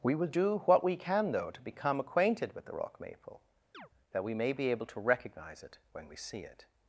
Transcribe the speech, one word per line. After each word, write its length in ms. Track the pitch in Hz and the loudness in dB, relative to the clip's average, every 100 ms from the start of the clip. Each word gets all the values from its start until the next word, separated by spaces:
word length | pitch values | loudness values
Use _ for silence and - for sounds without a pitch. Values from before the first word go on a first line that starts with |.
We 120 | 120 | 2
will 120 | 156 170 | 2 2
do 360 | 165 196 208 | 2 2 2
what 180 | - 180 | 6 6
we 140 | 185 175 | 6 0
can, 340 | 175 202 208 | 0 0 2
though, 200 | 104 82 | 0 -2
to 100 | - | -8
become 380 | - - 143 139 | -12 -2 0 0
acquainted 560 | 135 175 202 233 117 | 0 4 4 2 -4
with 100 | - | -6
the 80 | - | -8
rock 280 | - - - | -6 -8 -8
maple, 400 | - - - - _ _ _ - - _ _ | -12 -12 -18 -20 _ _ _ -20 -20 _ _
that 100 | 95 | -6
we 120 | 101 | -4
may 180 | 110 120 | -2 -2
be 160 | 135 131 | 0 -2
able 160 | 113 113 | -2 -4
to 120 | 110 | -2
recognize 640 | 107 123 107 - 80 78 | 2 2 0 -14 -16 -16
it 160 | - - _ | -18 -20 _
when 160 | 85 76 | -16 -14
we 80 | |
see 260 | 78 - 107 | -14 -10 -10
it. 260 | 76 - - _ | -12 -18 -20 _